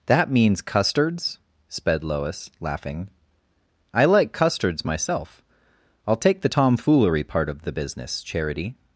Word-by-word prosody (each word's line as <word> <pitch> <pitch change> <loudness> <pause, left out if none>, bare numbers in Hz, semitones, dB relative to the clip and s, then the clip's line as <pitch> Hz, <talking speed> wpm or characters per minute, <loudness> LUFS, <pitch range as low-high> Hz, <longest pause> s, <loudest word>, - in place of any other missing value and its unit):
"That - - +4
means 110 -8 +4
custards?" 150 +12 0 0.3
sped 80 -1 -2
Lois, 75 -2 -5
laughing. 80 +6 -7 0.9
"I 120 +7 +5
like 200 +5 +5
custards 160 - 0
myself. - - -4 0.7
I'll 110 +1 +2
take 190 +9 +2
the - - +1
tomfoolery 125 - +3
part 80 -1 -2
of 75 +1 -9
the - - -6
business, 70 -4 -6
Charity." 80 - -5
100 Hz, 125 wpm, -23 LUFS, -, 0.9 s, I